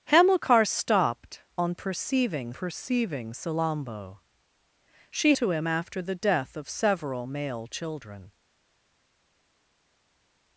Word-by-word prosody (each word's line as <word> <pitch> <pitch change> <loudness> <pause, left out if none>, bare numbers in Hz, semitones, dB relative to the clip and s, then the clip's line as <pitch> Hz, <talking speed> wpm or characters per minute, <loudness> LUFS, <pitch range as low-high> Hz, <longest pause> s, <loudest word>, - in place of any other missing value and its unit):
Hamilcar 330 -9 +7
stopped 185 - +1 0.2
on 175 0 0
perceiving 190 - -2
perceiving 170 - -3
Salammbô. 140 - -4 0.9
She 300 -2 +5
to 240 -8 +1
him 160 -1 -1
after 165 +4 -2
the 190 +1 -4
death 175 -8 0
of 145 -3 -9
several 150 - -1
male 130 -3 -6
children. 110 - -9
165 Hz, 90 wpm, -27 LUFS, 130-200 Hz, 0.9 s, Hamilcar